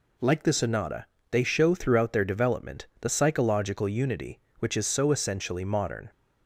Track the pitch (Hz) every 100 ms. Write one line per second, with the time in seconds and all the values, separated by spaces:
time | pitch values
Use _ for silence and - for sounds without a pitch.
0 | _ _ 123 156 - 147 120 113 82 58
1 | - _ _ 120 123 - 160 180 - 117
2 | 113 110 98 98 123 110 - 67 - _
3 | 117 - 147 151 117 104 95 101 101 107
4 | 135 98 64 - _ _ 113 110 - -
5 | 147 143 - 98 - 90 95 104 95 55
6 | - _ _ _